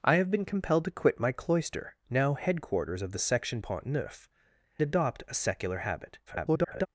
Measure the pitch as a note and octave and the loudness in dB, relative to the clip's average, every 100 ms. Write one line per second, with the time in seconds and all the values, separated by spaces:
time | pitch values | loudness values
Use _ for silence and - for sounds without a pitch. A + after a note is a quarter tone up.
0 | - E3 F#3 G#3 G3 G3+ - E3 E3 - | 6 4 4 0 0 -4 2 2 2 2
1 | - - A#2 B2+ - E3+ - - - _ | 2 4 -2 -2 0 0 0 -8 -10 _
2 | _ B2+ C#3 C#3+ - E3+ - F#2 D2+ F2+ | _ 0 2 0 -2 -2 0 -2 0 -4
3 | F#2+ F#2+ - B2 - A#2 - F#2+ - C#3+ | -4 -4 0 0 0 -6 -4 -6 -2 -4
4 | - - - _ _ _ _ - D3+ F3+ | -4 -12 -20 _ _ _ _ -2 0 2
5 | C#3+ - - - - F#2+ F#2 F#2 G#2 D#2+ | 0 -2 -8 -2 -2 -2 -4 -2 -2 -4
6 | - - - - D#2 D#3 F3 - F#3 | -8 -18 -10 -6 0 0 0 -2 -4